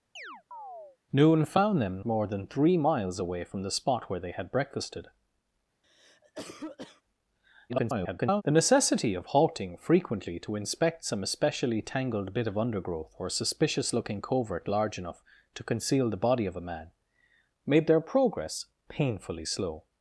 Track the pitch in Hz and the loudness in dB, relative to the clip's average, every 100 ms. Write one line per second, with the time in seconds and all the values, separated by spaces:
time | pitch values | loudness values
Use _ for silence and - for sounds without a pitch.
0 | _ - 1077 880 _ 932 831 698 605 _ | _ -18 -16 -16 _ -14 -14 -14 -16 _
1 | _ 139 156 160 147 190 208 185 98 95 | _ 4 6 6 2 0 2 0 -2 -4
2 | 113 110 101 101 95 131 156 180 147 147 | -2 -2 -2 -4 -4 2 4 4 2 2
3 | 95 92 87 90 85 101 95 - - 120 | -2 -2 -4 -4 -6 -6 -4 -4 0 -2
4 | - 92 90 87 95 127 139 110 - - | -2 -6 -6 -8 -4 -4 -2 -6 -8 -12
5 | - _ _ _ _ _ _ _ _ _ | -14 _ _ _ _ _ _ _ _ _
6 | - _ _ - - - 302 - - - | -20 _ _ -16 -14 -12 -12 -12 -16 -18
7 | _ _ _ _ _ - _ 123 113 110 | _ _ _ _ _ -20 _ -2 0 0
8 | 90 95 - 202 143 156 - 269 - 262 | -2 -2 2 2 4 4 6 4 6 2
9 | 123 90 - - 156 - 95 87 - 175 | 2 -2 2 4 4 2 -8 -8 4 4
10 | - 104 - 85 - 104 101 - 165 - | 4 -6 -4 -8 -4 -4 -4 0 0 0
11 | - 107 95 - 147 - 123 110 - 131 | -4 -4 -4 0 0 2 0 0 -2 -4
12 | 131 107 92 104 113 101 120 104 90 82 | 0 -2 -2 -2 0 0 0 -2 -4 -6
13 | 78 - 92 - 110 - 151 - 131 120 | -6 -8 -6 -2 -4 0 0 2 0 -2
14 | - 104 - 131 110 85 - 101 107 - | -2 -6 -2 -2 0 -4 0 0 0 -2
15 | 90 - _ - _ - - 113 - 139 | -10 -12 _ -20 _ -14 -4 -4 2 2
16 | 120 92 120 127 98 87 87 80 82 _ | 2 2 2 2 0 -4 -8 -10 -12 _
17 | _ _ _ _ _ _ - 151 160 160 | _ _ _ _ _ _ 2 4 6 2
18 | 156 269 254 - 78 - - _ _ - | 4 2 2 0 -8 -10 -12 _ _ -2
19 | 139 101 - 82 80 - 92 78 _ _ | 0 -2 -6 -8 -6 -4 -4 -6 _ _